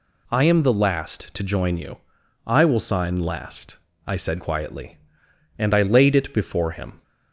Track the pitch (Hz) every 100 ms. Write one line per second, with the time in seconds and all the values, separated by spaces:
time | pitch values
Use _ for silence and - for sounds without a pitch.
0 | _ _ _ 123 156 170 139 104 101 85
1 | 78 - - - 95 98 90 85 78 -
2 | _ _ _ _ - 123 165 117 - 98
3 | 87 90 85 80 60 - - - _ _
4 | - 95 - 85 - 78 76 - 62 -
5 | _ _ _ _ _ - 107 104 98 117
6 | 139 139 - 113 - 90 82 - - -
7 | _ _ _